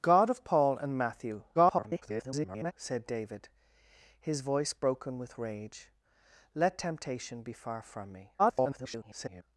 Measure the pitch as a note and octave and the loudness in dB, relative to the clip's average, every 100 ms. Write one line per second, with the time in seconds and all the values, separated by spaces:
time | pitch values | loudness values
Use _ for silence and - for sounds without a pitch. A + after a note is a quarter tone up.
0 | E3+ F3+ A3 B3 - D#3+ C#3 C3 C#3+ C3+ | 8 6 6 0 2 4 4 2 -4 0
1 | A#2+ - A#2+ G#2+ - E3 F3 F3 - E3+ | -2 -2 -8 -8 -2 6 6 6 -2 -8
2 | - A3+ C3+ C3+ A#2+ G2+ D#3 - - B2 | -4 -6 -4 -4 -4 -4 -6 -8 -6 -6
3 | A2+ A#2 G#2+ G#2 - _ _ _ _ _ | -4 -6 -4 -10 -16 _ _ _ _ _
4 | - _ - D3 C3+ C#3 D3 - C3+ C3 | -20 _ -4 -4 0 0 0 2 2 2
5 | C#3 B2+ B2 - A2+ G#2+ G#2+ - - _ | -6 -8 -10 -8 -8 -6 -12 -14 -20 _
6 | _ _ _ - _ D3+ F3 F#3 F3 D#3+ | _ _ _ -20 _ 0 0 0 -6 -6
7 | D3 B2 - A#2+ A#2 A2+ B2 A2+ - A2 | -6 -6 -8 -10 -10 -10 -8 -8 -8 -12
8 | G2 F#2+ F#2+ - G#3+ - C3 C3+ B2+ A#2 | -12 -14 -18 2 2 4 0 0 -8 -10
9 | G#2+ - - F#2 - | -12 -12 -12 -12 -18